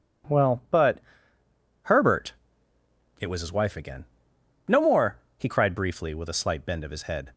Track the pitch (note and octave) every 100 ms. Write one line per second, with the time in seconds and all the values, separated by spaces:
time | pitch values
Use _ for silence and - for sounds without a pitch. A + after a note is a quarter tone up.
0 | _ _ D3 D3 C3+ B2 _ E3+ C#3 -
1 | _ _ _ _ _ _ _ _ - A#3+
2 | F3+ E2 - _ _ _ _ _ _ _
3 | _ _ F#2 F2 E2 G2 G#2+ - C#2 C2
4 | - _ _ _ _ _ - B3+ D#4 G3+
5 | A2 - _ _ - - G2+ F2+ F#2 -
6 | E2 D#2 E2 D#2+ F#2+ D#2+ - E2+ D2 D#2
7 | - D#2 C2+